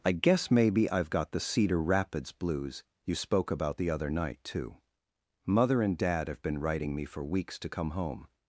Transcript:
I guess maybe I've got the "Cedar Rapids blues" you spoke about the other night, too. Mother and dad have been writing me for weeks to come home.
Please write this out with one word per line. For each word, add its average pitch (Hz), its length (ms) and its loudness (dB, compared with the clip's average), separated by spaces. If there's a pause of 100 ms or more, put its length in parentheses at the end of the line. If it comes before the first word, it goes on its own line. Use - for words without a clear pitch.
I 95 100 4
guess 170 360 2
maybe 110 400 6
I've 90 220 0
got 82 200 0
the 110 80 -2
"Cedar 95 400 0
Rapids 82 520 0
blues" 71 520 -4 (200)
you 87 100 -4
spoke - 380 -2
about 73 280 -2
the 87 120 0
other 76 220 -2
night, 78 320 -2
too. - 340 -6 (680)
Mother 120 340 4
and 98 160 2
dad 85 300 0
have 76 160 -8
been 76 160 -2
writing 73 360 -2
me 73 100 -4
for 73 200 -8
weeks 87 320 -4
to 90 120 -10
come 82 240 -4
home. 82 360 -6 (220)